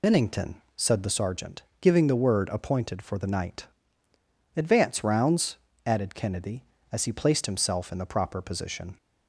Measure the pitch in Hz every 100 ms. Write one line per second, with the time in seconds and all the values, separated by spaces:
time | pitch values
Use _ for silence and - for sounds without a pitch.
0 | 202 202 107 - - 82 _ - - 110
1 | 101 - 95 92 - - _ _ 180 175
2 | 151 123 127 107 95 107 - 131 113 95
3 | - 101 98 98 87 - - _ _ _
4 | _ _ _ _ _ - 160 233 127 -
5 | 107 107 135 170 - - _ _ - 110
6 | 98 - 107 92 95 123 _ _ _ 113
7 | - 110 151 151 - 92 - 90 90 90
8 | 90 107 92 92 - 85 - - 90 92
9 | _ _